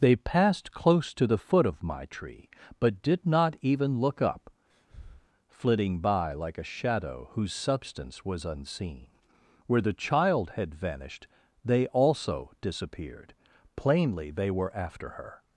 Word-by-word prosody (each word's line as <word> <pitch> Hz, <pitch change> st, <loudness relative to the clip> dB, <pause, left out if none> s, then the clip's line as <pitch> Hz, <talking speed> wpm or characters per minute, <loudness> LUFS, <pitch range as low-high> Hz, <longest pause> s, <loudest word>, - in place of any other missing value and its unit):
They 125 Hz, -3 st, +8 dB
passed 180 Hz, +7 st, +2 dB
close 170 Hz, -2 st, +3 dB
to 125 Hz, -, +2 dB
the 115 Hz, -1 st, +3 dB
foot 175 Hz, -, +4 dB
of -, -, -3 dB
my 75 Hz, -5 st, -6 dB
tree, -, -, -14 dB, 0.3 s
but 105 Hz, -6 st, +2 dB
did 180 Hz, +4 st, +1 dB
not 165 Hz, -1 st, +4 dB
even 140 Hz, -1 st, +1 dB
look 140 Hz, +3 st, 0 dB
up, -, -, -1 dB, 1.0 s
flitting 105 Hz, -7 st, 0 dB
by 90 Hz, -4 st, +1 dB
like 80 Hz, +3 st, -7 dB
a -, -, -7 dB
shadow 65 Hz, 0 st, -4 dB
whose 105 Hz, -5 st, -3 dB
substance 130 Hz, -, -4 dB
was 90 Hz, -3 st, -5 dB
unseen. 70 Hz, -, -9 dB, 0.6 s
Where 120 Hz, -1 st, +4 dB
the 105 Hz, -2 st, 0 dB
child 160 Hz, +4 st, +2 dB
had 95 Hz, -9 st, -5 dB
vanished 75 Hz, -5 st, -8 dB, 0.4 s
they 125 Hz, +1 st, +3 dB
also 135 Hz, +2 st, +1 dB
disappeared: -, -, -8 dB, 0.4 s
plainly 135 Hz, -, +1 dB
they 100 Hz, +6 st, -2 dB
were 95 Hz, 0 st, -2 dB
after -, -, -9 dB
her! -, -, -15 dB
110 Hz, 145 wpm, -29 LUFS, 85-140 Hz, 1.0 s, They